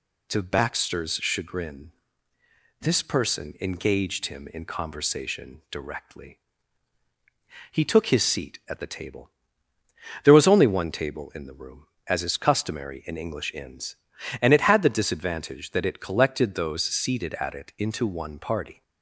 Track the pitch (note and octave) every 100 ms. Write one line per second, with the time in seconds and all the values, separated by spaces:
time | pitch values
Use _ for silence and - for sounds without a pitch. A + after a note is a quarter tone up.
0 | _ _ _ G#2+ F#2 G#2 A#2+ - - F2
1 | D#2+ - - - D#2+ F2+ E2 C#2 D#2 _
2 | _ _ _ _ _ _ _ _ D3+ F3
3 | - C#3 A2+ - D2+ - F#2+ F2+ G#2+ G2+
4 | F#2 - - C#2+ C#2+ E2 E2 - D#2+ D2
5 | - - C2 - C2+ - _ D2 C#2 D2
6 | _ - C#2 - _ _ _ _ _ _
7 | _ _ _ _ _ - - - D3+ A3+
8 | - A#2+ - - D2 - - D#2+ D2+ -
9 | D2+ C2 - _ _ _ _ _ _ _
10 | - - - D3+ F#3+ G#3 B2+ F#2+ E2 -
11 | D2+ D2+ C#2 D#2 C2+ C2+ C2 C2 _ _
12 | - F2+ F2 - - C#3 - D2+ C#2 C2+
13 | - E2 E2 C#2+ - D2+ C2+ C2 - -
14 | _ - - B2+ B2 D3 - G#3+ E3 A2
15 | G#2 D#2+ F2+ E2 - C2 - F#2 F2+ -
16 | - G2 C3 - A2+ F#2 D#2+ D#2+ - -
17 | - B2 E2+ - C#2 C#2 - _ G#2+ -
18 | A2+ E2+ D2+ D2+ - A2 E2+ - _ _